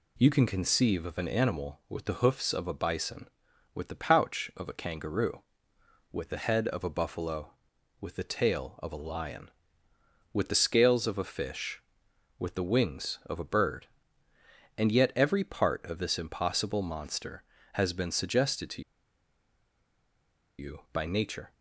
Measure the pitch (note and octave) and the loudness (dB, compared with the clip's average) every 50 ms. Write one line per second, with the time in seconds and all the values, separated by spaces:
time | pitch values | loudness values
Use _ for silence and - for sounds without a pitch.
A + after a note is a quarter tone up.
0 | _ _ _ - A#2+ C#3+ - D3 B2+ G#2 - F#2 F2 - - - C3 A2+ G2 E2+ | _ _ _ 6 6 6 8 6 4 4 2 -2 0 0 2 4 4 4 4 2
1 | E2 F2 E2 - F2+ E2 B1+ A2 C3 B2 F2+ D2 C#2 C#2+ - _ _ _ - - | -2 -4 -4 -4 -4 0 2 2 2 2 0 -2 -6 -6 -10 _ _ _ -10 -6
2 | - - G2 - - B2+ C3+ - - - - - F2 F2 D#2 - - E2 E2+ E2 | -4 -4 0 4 4 4 4 2 -4 -4 -2 -2 -4 -4 -4 -2 0 0 0 -2
3 | - - - - - - _ _ _ _ _ _ _ _ _ - - - - - | -4 -6 -8 -12 -16 -18 _ _ _ _ _ _ _ _ _ -8 -8 -8 -8 -10
4 | - - D#3+ D#3 - - - - - - _ - F2 - - - - F2 E2 D#2 | 4 4 6 6 6 0 -4 -8 -8 -8 _ -10 -10 -10 -10 -8 -6 -6 -6 -6
5 | D2+ D#2 D#2 G2+ A#2 - - - _ _ _ _ _ _ _ _ _ _ _ _ | -6 -4 0 0 0 0 -2 -8 _ _ _ _ _ _ _ _ _ _ _ _
6 | _ _ - F2 E2 - F2 D#2+ - - A2 A2+ A2 - - F2+ - F2 D#2+ F2 | _ _ -8 -8 -6 -6 -6 -4 0 0 0 2 0 0 -4 -2 -4 -4 -2 -2
7 | E2 D#2+ - - E2+ D#2+ D#2+ D#2 D2 - _ _ _ _ _ _ _ _ _ _ | -2 -2 -2 -4 -4 -2 -4 -4 -6 -10 _ _ _ _ _ _ _ _ _ _
8 | - F#2 - - - _ - - B2 A2+ F2+ D2 C2 C2 - - - D2 D2+ D2 | -12 -8 -6 -6 -6 _ -2 2 2 2 2 2 -4 -6 -10 -10 -10 -8 -8 -8
9 | D2+ D#2 D#2+ E2 D#2+ D2 - - - - _ _ _ _ _ _ _ _ _ _ | -8 -6 -6 -6 -6 -6 -8 -12 -14 -18 _ _ _ _ _ _ _ _ _ _
10 | _ _ _ _ _ _ - G#2 F#2+ - G2+ - - - - A#2 A#2+ B2+ B2 A#2+ | _ _ _ _ _ _ -2 -2 0 2 2 2 2 4 6 6 8 8 6 4
11 | - A2+ F#2+ G2+ F2+ - - - C#2+ C2 C2 - - - - - _ _ _ _ | 0 -2 -2 -2 -6 -4 -4 -6 -6 -6 -6 -8 -8 -8 -10 -12 _ _ _ _
12 | _ _ _ _ _ _ _ _ - F2+ - F#2 F2+ F2 A2+ C3 A#2+ E2 - - | _ _ _ _ _ _ _ _ -6 -4 -2 -4 -2 2 2 2 2 0 -2 -8
13 | - - - - _ - E2+ E2 D#2+ - - G#2+ G2+ D2+ - - - _ _ _ | -10 -10 -10 -12 _ -8 -6 -6 -4 0 2 2 2 2 0 -8 -16 _ _ _
14 | _ _ _ _ _ _ _ _ _ - - - - _ _ - A2 A2 G#2+ B2 | _ _ _ _ _ _ _ _ _ -20 -20 -20 -20 _ _ 0 2 4 6 6
15 | B2+ - - B2 C3+ D3 G3 G3+ F#3+ - - - - E2+ C2 - - - E2+ F2+ | 4 4 4 2 4 4 4 0 0 -4 0 2 2 2 2 0 -4 -8 -4 -4
16 | F#2 F2 - - E2 D#2+ - - F2 F2 - - - G2 G#2+ G#2 F#2+ E2+ D#2+ D#2 | -2 -2 -2 -2 -4 -6 -4 -2 -2 0 0 0 -2 0 -2 -2 -2 -2 -4 -6
17 | D2+ C#2+ - - - - - - _ _ _ _ - _ - - G2 F2+ F2+ F#2 | -6 -6 -8 -8 -8 -8 -12 -12 _ _ _ _ -20 _ 0 0 0 0 0 -2
18 | F2+ F2 - - - F2+ - B2 C#3 C#3 - - - - - - - _ _ _ | -4 -2 -2 -2 -2 2 2 2 2 2 -2 -6 -8 -10 -10 -12 -12 _ _ _
19 | _ _ _ _ _ _ _ _ _ _ _ _ _ _ _ _ _ _ _ _ | _ _ _ _ _ _ _ _ _ _ _ _ _ _ _ _ _ _ _ _
20 | _ _ _ _ _ _ _ _ _ _ _ - C#2+ C#2+ C#2 - - _ _ D#2+ | _ _ _ _ _ _ _ _ _ _ _ -12 -10 -10 -10 -12 -16 _ _ -2
21 | D#2 E2 F2+ G#2+ G#2+ - - - - - _ _ | -2 0 0 0 0 -2 -4 -12 -12 -14 _ _